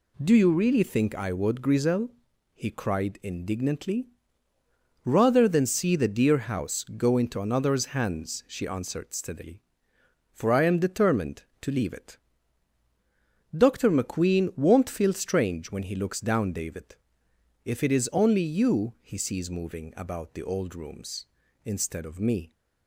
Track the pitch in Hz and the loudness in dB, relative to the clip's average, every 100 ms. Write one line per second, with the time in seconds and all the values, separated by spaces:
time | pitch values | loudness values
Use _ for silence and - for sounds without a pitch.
0 | _ - 147 233 185 165 226 254 - 117 | _ -6 4 6 6 4 2 2 2 2
1 | 107 - 98 92 101 127 135 139 151 185 | 0 -2 -4 0 0 0 2 2 2 0
2 | 240 _ _ _ _ _ 110 - - 98 | -4 _ _ _ _ _ -8 -4 -2 0
3 | 101 - 101 90 90 110 131 147 190 220 | -2 -4 -10 -8 -4 -2 -2 -2 -4 -4
4 | 254 _ _ _ _ _ _ _ _ _ | -6 _ _ _ _ _ _ _ _ _
5 | 120 156 254 247 226 160 131 - 175 175 | 2 4 6 6 6 4 2 0 0 2
6 | 117 104 135 147 113 98 71 - - 110 | 0 2 4 2 0 -6 -6 -8 -10 -2
7 | 120 123 120 107 104 127 139 135 - 139 | 2 2 0 -4 -2 0 0 -2 -2 -2
8 | 110 80 82 - _ - 98 92 92 - | -2 -4 -8 -12 _ -8 -6 -6 -8 -10
9 | - - - 87 85 90 _ _ _ _ | -10 -12 -10 -12 -14 -18 _ _ _ _
10 | _ _ _ _ 110 123 165 175 180 - | _ _ _ _ 0 2 4 2 0 2
11 | 202 123 76 71 _ _ - 139 101 - | 2 2 -2 -10 _ _ -4 -2 -2 -6
12 | - - _ _ _ _ _ _ _ _ | -18 -20 _ _ _ _ _ _ _ _
13 | _ _ _ _ _ 156 254 262 233 147 | _ _ _ _ _ 4 4 6 4 4
14 | - - 180 190 190 - 147 254 254 - | 0 2 4 4 0 2 6 6 4 0
15 | 196 185 - 180 101 85 - 98 92 95 | 0 0 0 0 0 -2 -6 -8 -6 -4
16 | 98 - 107 113 98 82 82 - - - | -4 -4 -2 0 0 -4 -8 -10 -18 -20
17 | _ _ _ _ _ _ - 120 143 135 | _ _ _ _ _ _ -8 -2 0 0
18 | 117 175 226 202 165 165 254 135 110 - | 0 2 4 2 0 0 2 2 -2 -8
19 | _ 98 - 95 87 87 85 82 80 - | _ -10 -6 -6 -6 -8 -8 -10 -12 -12
20 | 90 87 78 90 - 95 92 87 73 - | -10 -10 -10 -12 -6 -4 -6 -10 -14 -14
21 | - - - _ _ _ 113 101 - 87 | -14 -14 -16 _ _ _ -8 -6 -4 -6
22 | 80 82 110 104 80 _ _ _ | -10 -4 -2 -2 -6 _ _ _